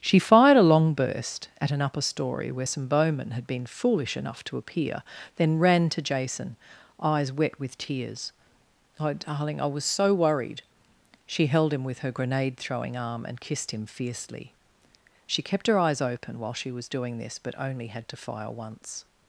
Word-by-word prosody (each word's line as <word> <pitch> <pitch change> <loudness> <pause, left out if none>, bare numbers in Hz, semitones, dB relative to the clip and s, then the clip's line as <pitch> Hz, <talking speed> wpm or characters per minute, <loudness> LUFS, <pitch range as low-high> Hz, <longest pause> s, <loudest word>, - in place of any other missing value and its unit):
She 195 - +6
fired 235 +9 +10
a 230 - +10
long 160 -2 +7
burst 130 -2 -3
at 145 - 0
an 145 0 -1
upper 140 +1 -2
story 130 -1 -2
where 130 0 -5
some 130 +1 -3
bowmen 150 -2 +1
had 120 +1 -7
been 125 -2 -5
foolish 235 - 0
enough - - -8
to - - -6
appear, - - -5 0.3
then 160 -1 +2
ran 175 -2 +6
to 165 - -2
Jason, 130 -4 -4 0.4
eyes 145 -3 0
wet 155 0 -1
with 130 -2 -8
tears. 130 -4 -6 0.7
"Oh, 155 -1 -1
darling, 150 0 -5
I - - 0
was 145 0 -3
so 200 +4 +3
worried." 155 -9 +1 0.6
She 160 - +1
held 155 +1 +3
him 130 -3 -3
with 130 -2 -6
her 130 - -4
grenade 130 +1 -2
throwing 125 -1 -6
arm 115 -1 -6
and 120 - -11
kissed 150 -5 -4
him 110 -2 -7
fiercely. 115 - -9 0.7
She - - 0
kept 200 +3 -3
her 220 -3 +6
eyes 160 -6 +2
open 120 -3 -5
while 110 +2 -6
she 130 +1 -6
was 120 -1 -9
doing 125 -4 -5
this 115 - -9
but 125 - -9
only 130 -4 -6
had 115 +1 -12
to - - -11
fire 105 0 -9
once. 110 -2 -11
135 Hz, 185 wpm, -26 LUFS, 125-155 Hz, 0.7 s, fired